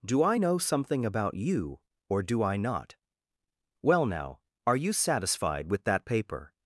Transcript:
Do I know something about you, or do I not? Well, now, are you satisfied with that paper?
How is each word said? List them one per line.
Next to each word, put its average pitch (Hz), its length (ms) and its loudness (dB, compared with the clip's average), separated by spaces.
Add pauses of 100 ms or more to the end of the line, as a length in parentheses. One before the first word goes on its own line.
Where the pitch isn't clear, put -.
Do 131 200 2
I 214 160 4
know 175 220 2
something 139 460 0
about 104 300 0
you, 95 460 -4 (280)
or 98 140 0
do 113 180 -2
I 98 160 0
not? 101 380 -4 (880)
Well, 156 240 4
now, 71 320 -6 (260)
are 123 120 2
you 175 160 -2
satisfied 90 800 0
with 98 120 -2
that 98 220 0
paper? 104 480 -4 (120)